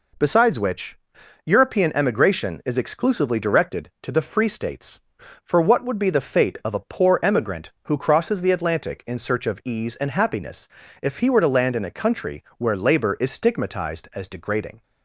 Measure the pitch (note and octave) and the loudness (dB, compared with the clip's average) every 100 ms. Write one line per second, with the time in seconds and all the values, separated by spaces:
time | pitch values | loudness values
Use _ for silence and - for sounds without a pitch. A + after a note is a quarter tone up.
0 | _ - C#3+ A3+ A#3+ C3 G2 F#2 - - | _ -2 2 4 4 2 -2 -4 -10 -14
1 | _ _ - _ - G#3 C4 G#3+ E3+ - | _ _ -20 _ 2 4 4 2 0 0
2 | C#3 A2 E3 - G2 E2 - B2 - - | -2 2 2 2 -4 -4 -2 -2 -4 -2
3 | B3+ - A#2 A#2 G#2 B2 F3+ E2+ - _ | -2 0 0 0 2 2 2 -6 -8 _
4 | - C3+ - - A3 - F2 C2+ - - | -4 -4 -2 -2 -2 -2 -6 -6 -14 -18
5 | _ _ - - _ F3 E3 A#3+ B3 G#3+ | _ _ -20 -20 _ 2 4 2 2 -2
6 | G3 D3+ - F#3 - - A2 G2+ _ - | 0 0 0 2 2 0 -4 -4 _ 2
7 | F#3 F#3 F3+ G3+ G2+ E2+ - _ - D3 | 4 4 2 0 -2 -8 -12 _ -4 -2
8 | - D3+ E3 G3 F#3 F3+ E3+ E3 - - | 2 2 2 -2 0 0 0 -2 -4 -10
9 | - A#2+ - B2 A2+ F#2+ B2+ A2+ A2+ - | -8 -8 -2 -2 -2 -4 -6 -4 -6 -4
10 | C#3+ C#3 A3 G#2 E2+ - - - - - | -4 -2 -2 -2 -8 -14 -18 -20 -20 -6
11 | C#3 - B3+ A#3+ D#3+ B2+ B2+ A#2+ F#2 - | -6 -2 2 4 4 2 2 -2 -6 -2
12 | A3 A#3 E2 D2 _ _ A#2 G2+ A2 D#3 | -2 -2 -6 -10 _ _ -2 2 2 2
13 | G#2+ - C3+ - A#3 A#3 G#2 G2+ D#2+ D#2+ | 0 0 -2 0 -2 0 -6 -4 -6 -8
14 | - G2 F#2+ F2 - G#2+ - G2+ _ _ | -10 -12 -10 -10 -4 -4 -4 -16 _ _